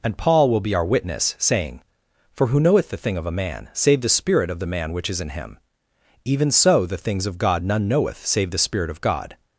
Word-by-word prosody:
And 115 -3 -4
Paul 160 -4 +4
will 110 -3 +1
be 105 0 -4
our 85 -4 0
witness, - - -1
saying, 65 -1 0 0.5
For 135 - 0
who 140 +5 +1
knoweth 175 +4 +4
the - - -7
thing 110 -7 -4
of 85 - -7
a 85 - -5
man, 90 -1 -7
save 145 -2 +3
the 115 - -3
spirit 185 - +3
of 90 -2 -7
the - - -6
man 85 -2 -5
which 90 -1 -5
is 95 -2 -4
in 75 - -8
him? - - -12 0.7
even 140 +3 0
so 180 - +6
the 90 +2 -7
things 95 +1 -4
of 100 -4 -7
God 85 -1 0
none 100 +2 -2
knoweth - - -2
save 95 -4 0
the 95 - -7
Spirit 90 -7 0
of 80 - -12
God. - - -3
100 Hz, 240 wpm, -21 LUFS, 90-130 Hz, 0.7 s, so